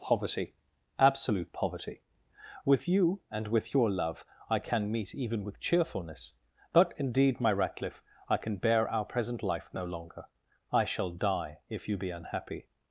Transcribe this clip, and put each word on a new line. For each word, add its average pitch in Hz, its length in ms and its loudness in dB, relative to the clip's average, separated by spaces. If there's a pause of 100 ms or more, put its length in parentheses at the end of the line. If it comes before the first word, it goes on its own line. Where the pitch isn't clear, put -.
Poverty, - 540 -2 (420)
absolute 127 560 2
poverty, - 480 -4 (640)
with 139 240 4
you 185 400 2
and 107 180 -4
with 107 240 2
your 127 160 4
love, 87 380 -2 (240)
I - 80 2
can 107 340 0
meet 110 220 -4
even 113 300 -2
with 101 160 -8
cheerfulness; 92 760 -2 (400)
but 190 240 6
indeed, 135 420 2
my 113 140 2
Ratcliffe, 95 480 -2 (260)
I 104 100 2
can 104 200 -2
bear 110 320 2
our 110 160 0
present 117 380 -4
life 87 300 -2
no 92 120 -4
longer; 85 400 -8 (480)
I 113 120 4
shall 95 260 -2
die 87 480 -2 (100)
if 104 180 -6
you 104 100 0
be 92 120 -2
unhappy. 87 560 -6 (240)